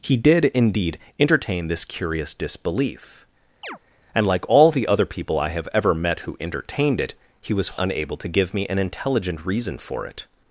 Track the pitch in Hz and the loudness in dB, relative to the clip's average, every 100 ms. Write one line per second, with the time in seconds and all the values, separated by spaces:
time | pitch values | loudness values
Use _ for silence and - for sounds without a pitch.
0 | - 127 147 170 143 127 117 101 85 - | 2 4 6 6 4 4 2 2 -2 -4
1 | - - 147 156 - 90 82 82 - - | -16 0 2 2 0 -4 -2 -4 -4 -6
2 | 87 80 73 - 76 - 87 92 139 62 | -4 -4 -6 -6 -8 -4 -4 -2 -2 -6
3 | - - _ _ _ _ - - _ _ | -20 -20 _ _ _ _ -18 -18 _ _
4 | _ 113 104 90 - 123 160 143 110 101 | _ 0 2 0 4 6 6 4 2 2
5 | 95 - 82 78 76 82 80 107 101 82 | 2 -2 -2 0 0 -4 -2 0 2 2
6 | 85 82 - - 82 80 - - 147 120 | 0 -2 -6 -8 -8 -8 -8 -2 0 0
7 | - - _ _ - 101 92 - 95 78 | -4 -8 _ _ -4 -2 -2 -2 -2 -2
8 | 76 - 90 87 92 101 - 95 92 - | -4 -6 0 0 0 -2 -2 -2 -2 -4
9 | 135 127 92 82 85 104 117 65 - 62 | -2 0 -2 -4 -2 -2 -4 -8 -8 -8
10 | 50 - - _ _ | -8 -14 -20 _ _